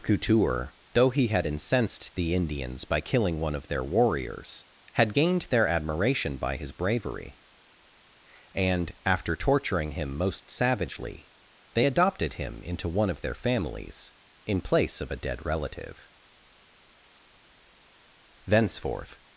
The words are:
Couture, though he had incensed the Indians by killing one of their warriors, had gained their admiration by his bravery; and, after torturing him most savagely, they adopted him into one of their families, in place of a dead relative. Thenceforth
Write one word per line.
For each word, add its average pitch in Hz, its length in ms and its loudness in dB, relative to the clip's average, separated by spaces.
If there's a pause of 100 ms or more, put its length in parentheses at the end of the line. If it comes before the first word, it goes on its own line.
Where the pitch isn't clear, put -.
Couture, 85 680 2 (200)
though 127 160 6
he 123 180 2
had 98 180 2
incensed 92 680 0
the 85 180 0
Indians 71 520 -2
by 78 160 0
killing 92 380 2
one 78 160 0
of 71 120 -8
their 67 160 -2
warriors, 73 840 0 (280)
had 107 220 0
gained 175 300 2
their 113 240 2
admiration 80 720 0
by 65 180 -2
his 67 160 -8
bravery; 82 720 -4 (1120)
and, 92 400 0 (120)
after 92 300 0
torturing 90 560 0
him 71 260 -4
most 90 320 -2
savagely, - 840 -2 (420)
they 120 120 2
adopted 143 500 2
him 57 300 -8
into 87 240 -4
one 98 220 2
of 82 120 -4
their 64 120 -4
families, 73 800 -4 (320)
in 95 160 0
place 143 400 0
of 67 100 -6
a 65 60 -6
dead 64 260 -6
relative. 76 640 -6 (2500)
Thenceforth 92 720 0 (160)